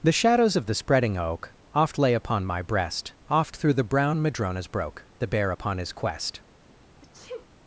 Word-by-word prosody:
The 160 0 +5
shadows 230 -2 +5
of - - +1
the 110 - -1
spreading 120 -2 +2
oak 85 -2 -5 0.2
Oft 150 0 +2
lay 135 -4 +5
upon 110 -3 -1
my 90 -1 -3
breast; 85 - -3
Oft 155 +1 +1
through 150 -4 +3
the 135 - +1
brown 140 +6 +1
madronas 95 - -2
broke - - -6
The - - -3
bear 100 -3 0
upon 95 +2 -4
his 90 -1 -5
quest. - - -5
120 Hz, 170 wpm, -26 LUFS, 95-155 Hz, 0.2 s, The